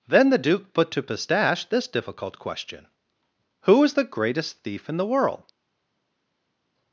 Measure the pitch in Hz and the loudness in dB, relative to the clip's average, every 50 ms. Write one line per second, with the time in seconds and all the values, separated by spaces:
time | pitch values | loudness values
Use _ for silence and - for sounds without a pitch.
0 | _ - 143 208 269 269 262 202 160 147 180 202 - _ _ 165 160 160 - 147 | _ 4 4 6 6 6 2 2 2 0 0 0 -2 _ _ -2 -2 0 -2 -6
1 | - - 90 - - - 160 202 208 135 165 - - _ 208 254 - - - - | -4 -4 -8 -8 -2 -2 0 0 2 0 -2 -4 -4 _ -4 -4 -4 -2 -6 -6
2 | - - 90 - 104 95 - _ - 92 82 - - - - 76 78 _ _ _ | -6 -6 -10 -8 -10 -10 -10 _ -10 -10 -10 -10 -12 -14 -16 -20 -20 _ _ _
3 | _ _ _ _ _ _ _ _ _ _ _ _ _ - 202 269 294 285 - 285 | _ _ _ _ _ _ _ _ _ _ _ _ _ 6 6 6 6 4 2 -2
4 | 262 - - 113 107 113 127 160 156 - - _ _ 107 101 95 - - 151 170 | -4 -4 -4 -2 -2 0 -2 -4 -6 -8 -14 _ _ -10 -10 -10 -8 -6 -4 -4
5 | 190 214 254 277 240 139 - - - _ _ _ _ _ _ _ _ _ _ _ | -2 -2 0 0 0 0 -2 -6 -14 _ _ _ _ _ _ _ _ _ _ _
6 | _ _ _ _ _ _ _ _ _ _ _ _ _ _ _ _ _ _ | _ _ _ _ _ _ _ _ _ _ _ _ _ _ _ _ _ _